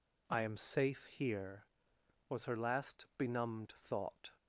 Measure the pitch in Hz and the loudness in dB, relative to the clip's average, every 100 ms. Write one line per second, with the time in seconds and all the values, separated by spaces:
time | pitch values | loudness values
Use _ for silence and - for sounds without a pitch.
0 | _ _ _ 120 110 107 - - 135 135 | _ _ _ 2 2 -2 0 4 4 2
1 | - - 135 104 95 98 - _ _ _ | -12 -2 0 2 -2 -10 -18 _ _ _
2 | _ _ _ 123 - 113 117 131 139 - | _ _ _ -4 -2 0 2 2 -2 -12
3 | - - 127 120 120 110 107 - - 110 | -18 -2 0 2 0 -2 -8 -12 -2 -2
4 | 98 _ - - | -2 _ -20 -20